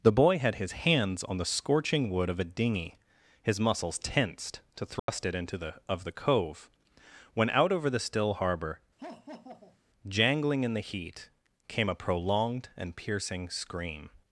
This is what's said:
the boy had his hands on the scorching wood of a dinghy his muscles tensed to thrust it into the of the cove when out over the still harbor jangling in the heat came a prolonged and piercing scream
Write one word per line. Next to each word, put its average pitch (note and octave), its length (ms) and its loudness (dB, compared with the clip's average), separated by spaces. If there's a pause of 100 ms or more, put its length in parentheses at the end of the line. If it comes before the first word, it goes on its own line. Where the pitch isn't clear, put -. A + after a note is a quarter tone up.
the A2 80 10
boy D3+ 280 6
had B2+ 160 2
his F#2 160 -4
hands A2 540 2
on F#2+ 120 -4
the F2 80 0
scorching D3 640 0
wood F2+ 200 0
of F2+ 100 -4
a G2 40 0
dinghy F2+ 540 -2 (460)
his G#2+ 160 0
muscles A2 400 0
tensed - 640 -2 (140)
to - 100 -6
thrust - 420 -6
it F2 80 -2
into F2 240 -4
the D#2+ 160 -8 (120)
of F#2 180 -4
the E2+ 60 -6
cove F#2 600 0 (640)
when A2 160 4
out D3+ 200 4
over E3 160 0
the B2 120 2
still G#2+ 360 0
harbor E2 440 -2 (1300)
jangling C3+ 580 2
in A#2 100 -2
the G#2+ 80 -2
heat - 480 -10 (380)
came G#2+ 220 0
a F#2 60 0
prolonged G2+ 840 -2
and F2 200 -8
piercing F#2+ 540 -6
scream D#2+ 600 -8 (220)